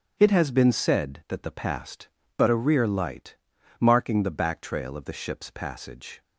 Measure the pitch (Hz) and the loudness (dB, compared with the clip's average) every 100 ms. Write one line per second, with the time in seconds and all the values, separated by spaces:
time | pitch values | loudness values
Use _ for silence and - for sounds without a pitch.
0 | _ _ 202 196 147 127 127 113 - 117 | _ _ 4 6 4 4 4 4 0 0
1 | 69 71 _ 92 80 - 104 69 - - | -2 -10 _ -8 -8 -6 -6 -6 -10 -20
2 | - _ _ - 117 117 131 147 113 98 | -20 _ _ 0 2 2 0 0 0 -2
3 | 82 62 - _ _ _ _ _ 117 120 | -4 -8 -18 _ _ _ _ _ 4 4
4 | - 107 95 78 82 80 - 78 65 71 | 2 0 0 -2 -4 -4 -8 -8 -6 -10
5 | 71 - - 76 - - 73 65 - 62 | -10 -10 -8 -8 -10 -10 -10 -10 -16 -16
6 | - - _ | -18 -20 _